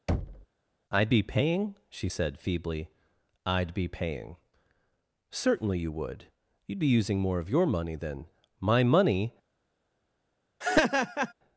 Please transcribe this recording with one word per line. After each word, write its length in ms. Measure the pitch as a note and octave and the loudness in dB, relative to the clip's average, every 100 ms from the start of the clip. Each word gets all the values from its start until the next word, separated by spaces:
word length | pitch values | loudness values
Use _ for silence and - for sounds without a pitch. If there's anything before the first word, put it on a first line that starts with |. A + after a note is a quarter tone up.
| - - - - - _ _ _ _ | 0 -2 -4 -14 -20 _ _ _ _
"I'd 200 | G2 G#2+ | 0 4
be 160 | A#2+ | 4
paying," 500 | G2 G#2+ D3 F3 G#3 G3 _ | 4 0 2 0 -2 -8 _
she 180 | - F2+ | -6 -6
said 320 | - D#2 D2+ | -2 -4 -2
feebly. 520 | - E2+ D#2+ D#2 D#2 _ _ _ _ _ F#2 | -4 -2 -2 -6 -8 _ _ _ _ _ -2
"I'd 280 | F#2 F2 | -2 -2
be 140 | F#2 F2 | -4 -4
paying," 480 | - E2+ C2+ G#1+ - _ _ _ _ _ _ _ _ _ | -4 -6 -6 -10 -16 _ _ _ _ _ _ _ _ _
"Certainly 500 | - C4 A#3+ G#2+ F#2 | -4 0 0 0 0
you 120 | E2 | -2
would. 340 | D#2 C2+ - - _ _ _ - | -4 -8 -8 -16 _ _ _ -10
You'd 140 | G3+ | -2
be 80 | D3+ | 4
using 320 | A#2 G#2 G2 | 4 2 0
more 180 | F#2+ F2+ | 0 -2
of 100 | E2 | 0
your 180 | C#3 F3+ | 0 2
money 300 | F2+ E2 | 0 -2
than," 320 | D#2 D#2 C#2 E2+ _ _ _ | -6 -6 -8 -12 _ _ _
"My 240 | F#2+ A#2+ | 2 4
money!" 500 | B2 D#3+ F#3 F#2 A2+ _ _ _ _ _ _ _ _ _ _ _ _ _ - - C#4+ C#4 A#3+ - B3+ _ _ | 6 6 4 2 -2 _ _ _ _ _ _ _ _ _ _ _ _ _ 2 2 4 0 -2 -4 -6 _ _